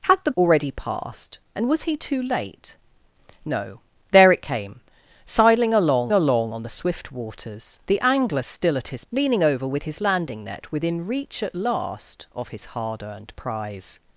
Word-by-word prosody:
Had 375 Hz, 0 st, +6 dB
the 300 Hz, -, 0 dB
already 160 Hz, -5 st, +4 dB
passed, -, -, -7 dB, 0.2 s
and 230 Hz, +5 st, -2 dB
was 310 Hz, +1 st, +3 dB
he 320 Hz, -2 st, -2 dB
too 280 Hz, -2 st, -2 dB
late! 255 Hz, 0 st, -6 dB, 0.7 s
No; -, -, -6 dB, 0.3 s
there 190 Hz, -1 st, +10 dB
it -, -, -3 dB
came, 105 Hz, +1 st, -7 dB, 0.4 s
sidling 225 Hz, +1 st, +6 dB
along 140 Hz, -, +2 dB
along 130 Hz, -, +2 dB
on 115 Hz, 0 st, -8 dB
the 115 Hz, -, -9 dB
swift 170 Hz, +3 st, -1 dB
waters, 110 Hz, -2 st, -8 dB
the 200 Hz, +1 st, 0 dB
angler 255 Hz, -, +2 dB
still 155 Hz, +2 st, +3 dB
at 125 Hz, -, -7 dB
his 130 Hz, -2 st, -7 dB
leaning 255 Hz, -6 st, +1 dB
over 135 Hz, -4 st, +1 dB
with 140 Hz, +2 st, -4 dB
his 155 Hz, -1 st, -3 dB
landing 180 Hz, -, -2 dB
net, -, -, -12 dB
within 170 Hz, +2 st, -3 dB
reach 255 Hz, +1 st, -4 dB
at 205 Hz, -, -5 dB
last 225 Hz, +7 st, -4 dB
of -, -, -9 dB
his -, -, -8 dB
hard 110 Hz, -2 st, -7 dB
earned 105 Hz, +1 st, -13 dB
prize. 105 Hz, -3 st, -6 dB
165 Hz, 170 wpm, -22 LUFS, -, 0.7 s, there